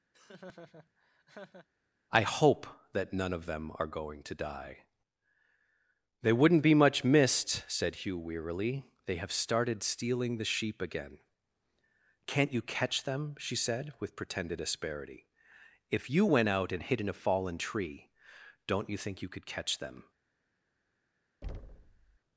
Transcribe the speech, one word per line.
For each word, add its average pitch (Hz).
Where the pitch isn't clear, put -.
I 113
hope -
that 95
none 92
of 82
them 78
are 80
going 76
to -
die." 69
"They 113
wouldn't 147
be 156
much 147
missed," 131
said -
Hugh 95
wearily. 85
"They 92
have -
started 117
stealing 123
the 110
sheep -
again." 76
"Can't 143
you 120
catch -
them?" 147
she -
said, 123
with -
pretended 85
asperity. 73
"If 110
you 180
went 123
out 95
and 87
hid 117
in 101
a -
fallen 92
tree, 80
don't 98
you 104
think 95
you 92
could -
catch -
them?" 64